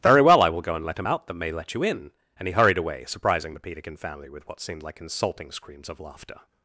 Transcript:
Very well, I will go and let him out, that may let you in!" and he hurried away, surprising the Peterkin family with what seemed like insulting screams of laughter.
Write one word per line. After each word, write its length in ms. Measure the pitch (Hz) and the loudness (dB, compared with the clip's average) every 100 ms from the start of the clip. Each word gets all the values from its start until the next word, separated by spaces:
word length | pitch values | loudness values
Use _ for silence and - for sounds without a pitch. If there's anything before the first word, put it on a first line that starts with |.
Very 200 | 113 139 | 8 8
well, 200 | 139 151 | 8 8
I 80 | 85 | 6
will 120 | 85 | 2
go 140 | 85 | -4
and 100 | 82 | -4
let 140 | 82 - | -4 -6
him 80 | |
out, 220 | 98 160 - | -4 -4 -6
that 80 | |
may 160 | 87 82 | -8 -6
let 240 | 80 80 | -6 -8
you 80 | 117 | -4
in!" 280 | 190 - 71 _ _ _ | -4 -4 -12 _ _ _
and 80 | 92 | -2
he 60 | |
hurried 240 | 87 110 90 | 4 4 4
away, 280 | 80 69 60 | -2 -8 -10
surprising 480 | - 101 85 80 | -2 0 0 -4
the 60 | 76 | -12
Peterkin 360 | 92 78 82 76 | -12 -12 -14 -12
family 320 | 85 73 67 | -12 -12 -14
with 200 | 73 - | -16 -14
what 120 | - | -14
seemed 240 | - 80 | -12 -12
like 160 | 78 - | -12 -14
insulting 520 | 80 - 101 - 78 | -12 -4 -4 -4 -14
screams 360 | - - 71 - | -14 -16 -16 -14
of 120 | 80 | -14
laughter. 420 | 78 - - - _ _ | -14 -18 -18 -20 _ _